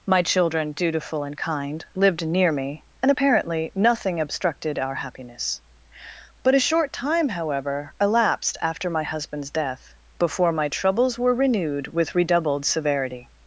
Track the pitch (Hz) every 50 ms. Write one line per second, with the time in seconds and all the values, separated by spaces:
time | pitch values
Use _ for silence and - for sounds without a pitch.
0 | _ - 185 185 180 - - 185 175 165 160 160 151 151 147 - 180 165 156 160
1 | - - 160 151 143 143 147 - - 165 156 143 143 143 147 160 - _ _ 190
2 | 196 196 175 156 175 160 165 185 185 170 151 139 135 139 147 - _ _ _ _
3 | - 262 277 - 269 277 254 196 - - 165 160 160 - - 190 202 233 240 -
4 | - 196 175 165 156 147 - - - 175 - _ - 156 143 143 131 135 135 -
5 | 139 131 - - 127 120 120 - - - - - _ _ - - _ - - -
6 | - - - - - - _ _ _ 262 262 269 - - 311 330 311 269 - -
7 | 240 285 320 339 320 247 190 175 165 156 143 139 135 143 139 143 147 143 - _
8 | 202 202 214 233 226 180 139 - - - - - - 160 165 - - 180 170 160
9 | 156 - 156 156 151 - - 151 139 139 - 160 151 135 131 - - - - -
10 | _ - - - 175 160 - - 180 170 160 156 151 147 - - - 190 190 220
11 | 254 262 233 240 240 247 247 233 277 269 240 202 170 151 143 143 135 - 160 165
12 | 160 - - 180 175 170 175 170 160 151 143 143 139 - - 160 143 147 143 139
13 | 135 127 127 123 123 _ _ _ _